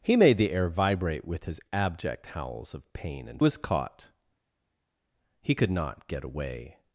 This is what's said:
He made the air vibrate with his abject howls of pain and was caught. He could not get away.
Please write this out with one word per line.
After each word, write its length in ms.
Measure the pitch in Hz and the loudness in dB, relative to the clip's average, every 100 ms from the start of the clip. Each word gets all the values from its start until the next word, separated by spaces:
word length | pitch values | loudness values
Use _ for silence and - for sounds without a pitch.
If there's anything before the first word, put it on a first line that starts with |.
He 140 | - 240 | 2 6
made 220 | 175 107 | 8 8
the 120 | 104 | 2
air 160 | 90 90 | 2 0
vibrate 580 | 85 98 95 87 78 | 2 2 2 0 -4
with 180 | - 85 | -6 -8
his 180 | - 80 _ | -8 -12 _
abject 560 | 98 98 80 - 58 - | -2 -2 -2 -8 -8 -10
howls 460 | 82 64 57 - | -10 -8 -10 -12
of 180 | 71 - | -16 -14
pain 360 | - 82 98 117 | -12 -10 -10 -12
and 160 | - | 2
was 180 | 151 - | 2 2
caught. 540 | - 80 64 - - _ _ _ _ _ _ _ _ _ _ _ _ _ | -2 -2 -2 -12 -20 _ _ _ _ _ _ _ _ _ _ _ _ _
He 140 | - | -4
could 160 | 143 101 | 0 2
not 380 | 92 73 50 - | 2 -2 -8 -10
get 160 | 69 | -8
away. 560 | 65 71 67 62 62 _ _ | -8 -6 -6 -8 -14 _ _